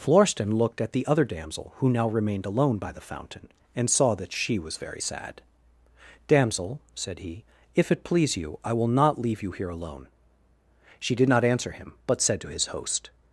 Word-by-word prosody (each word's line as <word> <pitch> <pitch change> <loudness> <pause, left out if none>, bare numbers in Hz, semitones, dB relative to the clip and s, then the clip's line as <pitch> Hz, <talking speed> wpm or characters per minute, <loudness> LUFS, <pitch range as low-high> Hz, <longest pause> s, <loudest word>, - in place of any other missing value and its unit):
Florestan 145 - +5
looked 115 0 0
at 115 0 -4
the 130 -1 -1
other 150 +1 +4
damsel, 80 -8 -10
who 135 - +2
now 115 -3 +2
remained 105 -3 -2
alone 125 +2 +1
by 95 -2 -8
the - - -17
fountain, - - -13 0.3
and 120 0 0
saw 130 -4 +5
that 95 -2 -10
she 120 - 0
was 80 -3 -7
very - - -11
sad. - - -6 0.9
Damsel, 115 -12 +3
said - - -7
he, 85 +7 -12 0.3
if 175 0 +3
it 175 - +1
please 165 - +2
you, 80 -4 -8
I 115 - -2
will 115 0 +1
not 140 +5 +4
leave 115 -3 -3
you 95 - -5
here 95 -1 -7
alone. 80 -6 -11 0.9
She 125 - -1
did 130 +2 +5
not 120 -2 +5
answer 120 0 +1
him, - - -17
but - - +1
said - - +3
to - - -12
his - - 0
host. - - -4
115 Hz, 200 wpm, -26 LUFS, 95-130 Hz, 0.9 s, Florestan